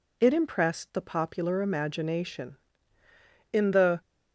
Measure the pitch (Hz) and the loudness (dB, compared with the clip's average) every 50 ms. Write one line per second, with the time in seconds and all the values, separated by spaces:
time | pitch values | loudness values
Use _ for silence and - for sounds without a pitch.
0 | _ _ _ _ 233 247 285 339 320 - - - 165 165 170 - - _ - 190 | _ _ _ _ 4 4 4 4 0 -2 0 0 0 0 0 -6 -14 _ -8 -10
1 | - - - 170 160 165 - - 170 170 185 190 202 202 185 147 147 151 151 165 | -8 -4 -4 -4 -4 -2 -4 -4 -2 -2 -2 -2 -2 -2 -2 -2 -4 -4 -4 -4
2 | 156 160 165 170 175 - - - 131 123 143 _ _ _ _ _ _ _ _ _ | -4 -4 -4 -4 -6 -6 -10 -12 -12 -12 -14 _ _ _ _ _ _ _ _ _
3 | _ _ _ _ _ _ _ _ _ _ - 214 208 202 190 196 185 180 175 170 | _ _ _ _ _ _ _ _ _ _ 0 2 2 4 4 4 4 4 2 -2
4 | _ _ _ _ _ _ | _ _ _ _ _ _